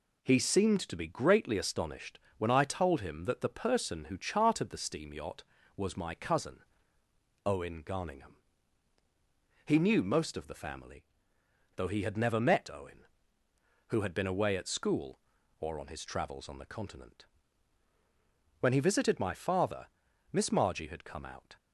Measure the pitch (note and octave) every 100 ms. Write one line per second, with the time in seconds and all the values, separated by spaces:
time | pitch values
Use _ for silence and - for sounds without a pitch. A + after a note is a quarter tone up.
0 | _ _ - C3 - F#3 A3 G3+ - E2
1 | E2 - C#3 G3 - G2 - - D#2+ C2
2 | - - _ _ A2 B2+ C#3 - F#3 D#3+
3 | F#2 D2+ F#2+ - A#2+ - A3+ B3 - E2
4 | D2+ F#2 - G#3 A3+ A3 G2+ - - D#2
5 | D2+ D2 D#2 - - _ _ - G2 F#2
6 | E2 D#2+ - D#3+ D2+ B1+ _ _ _ _
7 | _ _ _ _ G2+ G2 F2 E2 D#2 F#2+
8 | E2+ C#2 - - _ _ _ _ _ _
9 | _ _ _ _ _ _ - D3+ F#3 G#3+
10 | F#2+ D3 D#3+ - D2 - D#2 C2+ B1+ C#2+
11 | _ _ _ _ _ _ _ - F#2 G#2
12 | G2 G2 A#2 A2+ B2+ F#3+ - D2 C2+ -
13 | - _ _ _ _ _ _ _ _ A#2
14 | G2+ E2+ F#2+ F#2 G#2 F#2+ - - G#3+ D#3
15 | C2+ - _ _ _ _ D#2+ D#2 C#2+ D#2+
16 | - F#2+ D2+ C2+ C#2+ C#2 C#2 - G2+ C#2
17 | A#1+ _ - _ _ _ _ _ _ _
18 | _ _ _ _ _ _ C3 C3+ D#3 A#3
19 | A#3+ F3+ F#2 E2+ - F3+ D#3 B1+ - _
20 | _ _ _ F3+ G#3+ F#3 G#2 E2+ D#2+ E2+
21 | - - C#2 - _ - _